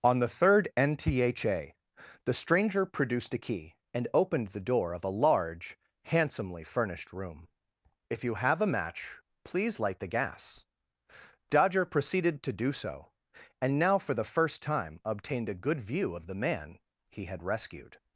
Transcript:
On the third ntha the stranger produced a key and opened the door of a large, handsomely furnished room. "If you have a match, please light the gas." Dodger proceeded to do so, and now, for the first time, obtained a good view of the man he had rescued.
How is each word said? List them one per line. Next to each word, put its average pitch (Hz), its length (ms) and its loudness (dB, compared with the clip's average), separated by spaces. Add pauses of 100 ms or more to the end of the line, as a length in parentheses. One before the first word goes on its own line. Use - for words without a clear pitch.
On 127 140 6
the 120 100 4
third 196 480 6
ntha 123 960 2 (520)
the - 80 2
stranger 190 540 2
produced 123 480 -2
a - 20 -4
key 85 380 -6 (180)
and 120 220 -2
opened 139 320 2
the 98 200 -8
door 101 260 2
of 87 100 -6
a 95 120 -2
large, 98 600 0 (280)
handsomely 104 580 -2
furnished 98 500 -4
room. 87 340 -10 (640)
"If 117 140 -4
you 120 100 0
have 127 280 2
a 208 120 2
match, - 460 -6 (240)
please 208 360 -2
light 101 200 0
the 95 140 -6
gas." - 520 -4 (840)
Dodger 180 340 6
proceeded 160 560 0
to 131 120 -4
do 113 180 0
so, 71 400 -8 (500)
and 135 160 2
now, 185 220 4
for 139 160 -2
the 107 160 -2
first 165 320 0
time, 87 420 -4
obtained 110 440 -4
a 92 140 -8
good 147 160 0
view 117 360 -4
of 82 100 -10
the 95 160 -6
man 92 380 -4 (320)
he 98 140 -8
had 87 180 -10
rescued. - 560 -6 (160)